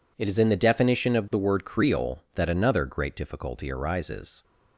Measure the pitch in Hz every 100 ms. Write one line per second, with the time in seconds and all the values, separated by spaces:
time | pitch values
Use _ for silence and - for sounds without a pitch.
0 | _ - 104 101 110 98 113 113 123 123
1 | 127 120 101 107 98 98 - - 147 76
2 | 62 64 _ - 82 87 117 101 67 -
3 | 71 - 76 - 65 62 69 65 73 90
4 | 76 50 - - _ _ _